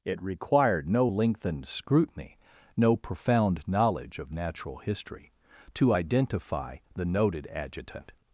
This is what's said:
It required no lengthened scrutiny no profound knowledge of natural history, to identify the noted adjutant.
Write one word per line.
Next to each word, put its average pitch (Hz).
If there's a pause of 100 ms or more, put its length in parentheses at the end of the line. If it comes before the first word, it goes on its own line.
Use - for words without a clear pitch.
It 92
required 95
no 123
lengthened 104
scrutiny - (400)
no 117
profound 104
knowledge 98
of 69
natural 82
history, - (420)
to 123
identify 85 (180)
the 87
noted 87
adjutant. 71 (220)